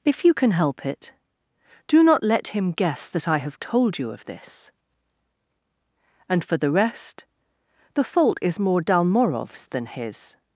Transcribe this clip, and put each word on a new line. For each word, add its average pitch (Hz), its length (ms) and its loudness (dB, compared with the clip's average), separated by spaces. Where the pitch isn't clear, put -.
If - 220 0
you 339 80 8
can 247 180 2
help 165 340 0
it, - 260 -8
do 320 160 6
not 320 200 6
let 220 240 0
him 190 240 -2
guess 165 380 -2
that - 180 -4
I 156 100 2
have 139 220 -8
told 240 400 0
you 120 120 -4
of - 140 -16
this. - 460 -16
And 180 160 0
for - 140 -2
the 143 140 0
rest, - 540 -2
the 285 100 0
fault - 380 0
is 175 180 -2
more 190 220 0
Dalmorov's 175 840 0
than 120 180 -6
his." - 520 -12